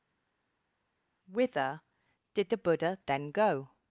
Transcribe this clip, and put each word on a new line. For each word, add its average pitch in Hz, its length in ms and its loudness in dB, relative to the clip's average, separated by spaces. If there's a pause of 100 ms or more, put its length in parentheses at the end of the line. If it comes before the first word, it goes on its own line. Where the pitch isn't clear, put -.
(1300)
Whither 160 540 -2 (500)
did 202 180 -2
the 226 80 2
Buddha 170 480 0
then 143 240 -2
go? 151 400 0 (200)